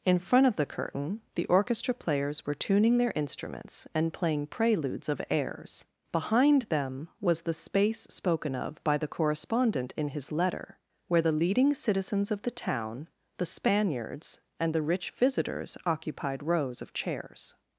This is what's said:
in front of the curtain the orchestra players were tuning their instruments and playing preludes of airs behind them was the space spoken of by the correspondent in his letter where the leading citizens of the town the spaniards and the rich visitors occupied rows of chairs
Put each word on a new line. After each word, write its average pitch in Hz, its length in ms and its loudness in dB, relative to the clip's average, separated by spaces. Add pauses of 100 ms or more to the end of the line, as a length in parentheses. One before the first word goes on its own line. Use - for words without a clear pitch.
in 180 140 4
front 254 300 4
of 240 80 2
the 147 100 2
curtain 151 560 -4 (140)
the - 100 0
orchestra 208 480 2
players 143 500 -2
were 147 120 -2
tuning 220 420 4
their 240 180 2
instruments - 800 -6
and 160 200 2
playing 151 320 0
preludes 165 640 0
of 143 100 -2 (100)
airs - 540 -4 (280)
behind 254 520 4
them 139 460 -2 (100)
was 170 220 2
the 165 120 -2
space 208 560 0
spoken 160 460 -2
of - 260 -6
by 147 140 2
the 147 120 -2
correspondent 156 920 0
in 147 120 -2
his 135 220 -8
letter 170 460 -2 (300)
where 170 140 4
the 156 120 2
leading 202 400 4
citizens 202 580 0
of 202 120 -4
the 240 80 0
town 120 580 -4 (260)
the 180 100 -2
spaniards 160 920 -2 (180)
and 165 160 0
the 160 80 2
rich 165 280 -2
visitors - 680 0 (100)
occupied 147 580 -4
rows 147 360 0
of - 140 -12
chairs - 600 -6 (240)